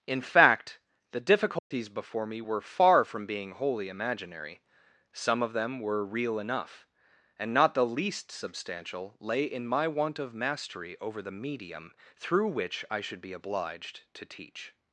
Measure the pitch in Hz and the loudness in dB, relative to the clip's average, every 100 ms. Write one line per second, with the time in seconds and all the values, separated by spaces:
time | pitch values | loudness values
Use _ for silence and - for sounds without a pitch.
0 | - 131 - 170 147 113 - - _ _ | -2 -4 6 10 10 8 -2 -18 _ _
1 | _ 123 120 202 214 165 _ 131 107 104 | _ -6 4 6 6 -2 _ -6 -4 -8
2 | - 113 107 110 110 107 - - 185 170 | -4 -4 -4 -6 -2 -4 -4 6 10 10
3 | 113 110 101 104 98 92 139 117 95 95 | 6 -2 -4 -4 -6 -2 0 0 -4 -2
4 | 117 110 92 85 76 87 _ _ _ _ | -2 -2 -6 -10 -12 -14 _ _ _ _
5 | _ - - 117 117 113 113 131 104 104 | _ -2 0 2 2 0 -2 -4 -2 -2
6 | 101 110 120 107 104 123 82 - - _ | -2 -2 -2 -2 -4 -6 -6 -14 -20 _
7 | _ _ _ - 110 123 151 139 120 123 | _ _ _ -8 0 4 4 4 0 0
8 | 196 - - - 101 - - 87 85 90 | -4 -6 -12 -10 -10 -8 -10 -10 -8 -10
9 | 95 _ 107 123 147 127 120 131 160 147 | -10 _ -2 -2 -2 -4 -2 0 0 0
10 | 151 151 135 113 127 147 - 92 87 82 | -2 -2 -8 -4 -4 -4 -8 -10 -10 -8
11 | 107 107 98 98 135 135 90 80 82 _ | -6 -6 -8 -8 -8 -8 -10 -12 -14 _
12 | - _ - 180 214 131 90 - - 107 | -20 _ 0 2 2 0 -4 -6 -6 -6
13 | 101 95 95 90 98 101 82 85 - - | -4 -10 -10 -10 -4 -2 -2 -8 -12 -14
14 | _ - - - 82 - - _ _ | _ -16 -16 -14 -14 -14 -16 _ _